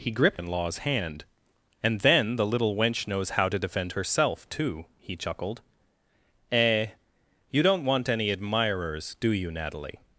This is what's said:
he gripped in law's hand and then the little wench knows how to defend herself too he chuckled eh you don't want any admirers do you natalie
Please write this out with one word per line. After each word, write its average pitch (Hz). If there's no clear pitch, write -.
he -
gripped 123
in 87
law's 87
hand 90
and 110
then 131
the 110
little 110
wench 113
knows 98
how 95
to 98
defend 90
herself 101
too 82
he -
chuckled 90
eh 113
you 139
don't 180
want 131
any 110
admirers 98
do 113
you 92
natalie 78